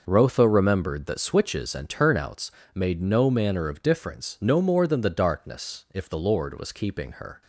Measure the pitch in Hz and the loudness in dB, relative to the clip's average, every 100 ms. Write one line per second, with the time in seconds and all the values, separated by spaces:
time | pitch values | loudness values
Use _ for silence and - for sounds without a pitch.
0 | - 113 127 - 117 104 98 98 73 73 | 4 4 4 6 6 6 4 2 0 -6
1 | 71 - - 185 - 73 - - 71 - | -6 -8 0 0 0 -4 -6 -10 -10 0
2 | 151 107 71 - - - - 95 92 85 | 2 2 -2 -10 -16 -16 -14 -4 -2 0
3 | 92 110 135 123 104 95 78 - 151 160 | 0 2 4 2 0 0 -4 -2 -2 -2
4 | - - - - 104 156 185 180 175 143 | -4 -12 -14 -4 0 2 2 2 2 0
5 | 104 85 92 73 - 58 - - _ 98 | 0 2 0 0 -8 -14 -14 -14 _ -10
6 | - 80 92 104 71 71 71 - 101 - | -8 -4 0 0 -2 -8 -14 -6 -6 -6
7 | 67 - 50 - | -12 -12 -16 -16